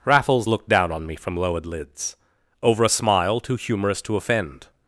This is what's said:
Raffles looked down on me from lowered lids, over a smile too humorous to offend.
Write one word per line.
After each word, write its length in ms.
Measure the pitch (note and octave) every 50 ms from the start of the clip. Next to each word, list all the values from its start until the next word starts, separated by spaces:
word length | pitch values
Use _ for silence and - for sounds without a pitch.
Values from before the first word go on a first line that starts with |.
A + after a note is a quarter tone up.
| _
Raffles 460 | - C#3+ C#3 C3 - C3+ B2 G#2+
looked 220 | A2+ A2 G2+ _ -
down 220 | G#2+ G2 F2+ E2+ D#2+
on 120 | D#2+ D#2+
me 120 | D#2+ D#2
from 180 | - - F#2+ F2+
lowered 300 | F2 F2+ F2+ E2+ E2 D#2+
lids, 500 | E2+ E2+ D#2+ D2 C#2+ _ - - - - _ _ _ _ _ _ _ _ _ -
over 220 | B2 A2+ G#2 A#2
a 40 | G#2+
smile 520 | - - A#2 A2 G2+ F#2 F2 F#2+ A2 A#2+
too 160 | - - C3
humorous 440 | A#2+ - - A2+ G2 G2+ G2+ G2 - -
to 120 | - G#2+
offend. 540 | G2 - - A#2+ A2+ F#2 D2 C#2 - - _ _ _ _